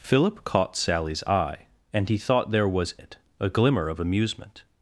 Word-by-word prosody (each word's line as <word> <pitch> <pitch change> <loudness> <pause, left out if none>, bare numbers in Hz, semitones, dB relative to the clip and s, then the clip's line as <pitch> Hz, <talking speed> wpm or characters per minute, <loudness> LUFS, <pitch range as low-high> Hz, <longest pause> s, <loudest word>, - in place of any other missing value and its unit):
Philip 185 - +2
caught 95 -2 0
Sally's 80 -3 -1
eye, - - -1 0.3
and 105 -2 0
he 110 - +2
thought 125 +1 +1
there 105 -2 +3
was 90 -2 -1
it - - -20 0.2
a 100 - 0
glimmer 115 - +3
of 80 +2 -6
amusement. 105 +4 -2
105 Hz, 175 wpm, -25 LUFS, 90-110 Hz, 0.3 s, there